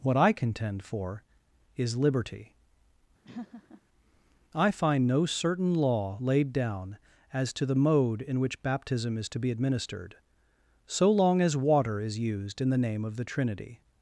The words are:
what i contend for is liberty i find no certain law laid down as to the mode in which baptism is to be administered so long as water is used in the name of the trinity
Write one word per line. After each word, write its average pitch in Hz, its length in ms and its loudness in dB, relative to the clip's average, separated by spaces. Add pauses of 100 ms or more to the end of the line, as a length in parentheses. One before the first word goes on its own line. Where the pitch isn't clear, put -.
what 131 140 2
i 185 160 6
contend 107 500 -4
for 98 400 -8 (540)
is 117 180 -2
liberty 123 580 0 (2000)
i 190 200 2
find 143 340 2
no 139 180 2
certain 180 500 0
law 110 440 0
laid 131 320 0
down 104 460 -4 (340)
as 131 220 -4
to 139 140 -4
the 131 80 0
mode 135 480 4
in 135 180 -2
which 131 220 -4
baptism 120 560 -2
is 107 100 -6
to 139 100 -6
be 123 120 0
administered 110 640 -4 (720)
so 190 240 4
long 185 320 4
as 165 120 2
water 131 460 2
is 107 160 -4
used 104 420 -4
in 131 120 2
the 131 80 2
name 110 260 -2
of 110 120 -6
the 120 80 -6
trinity 117 580 -6 (180)